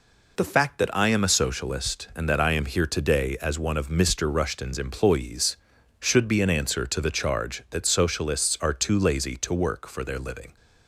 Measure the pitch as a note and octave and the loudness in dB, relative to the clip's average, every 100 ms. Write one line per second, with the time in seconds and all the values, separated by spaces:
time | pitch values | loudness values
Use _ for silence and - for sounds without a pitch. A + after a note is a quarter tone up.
0 | _ _ _ - F3+ - C#3+ - - G2 | _ _ _ -4 0 2 0 0 -2 2
1 | G#2 A2 G2 - C2+ C#2 B1+ C2+ - - | 2 2 2 2 2 -2 -4 -4 -4 -6
2 | - - D#2+ D2 D#2 D#2 D2 - D#2+ - | -10 -6 0 2 2 2 0 -2 0 0
3 | D2 D2 C2 C2+ D#2+ D2 D#2+ D2+ C#2+ D#2+ | 2 2 2 -4 -4 -2 -2 -2 0 2
4 | F2+ - D#2 D2+ D2 - C2 D2 C2 - | 2 2 0 0 -2 -4 -6 -6 -8 2
5 | G#2+ D#2 A#1+ A#1+ - - _ _ _ _ | 4 4 0 -2 -2 -2 _ _ _ _
6 | - B2+ A2+ G#2+ F#2+ D#2+ C#2 - B1+ - | 2 2 4 2 2 2 0 -4 -2 -2
7 | D2+ - D2+ A#1+ B1 - - - - - | -2 -2 -2 -2 -4 -10 -8 -4 0 2
8 | F2 - D2+ D2 - - D#2+ D2 - G#2 | 2 2 -2 0 0 0 -2 0 2 4
9 | F2+ C#2 C#2 B1+ - F2 E2+ G#1 - - | 4 2 -4 -6 -2 0 0 -2 -10 -8
10 | C2 C2+ C2 B1+ - - _ _ | -6 -6 -8 -10 -16 -20 _ _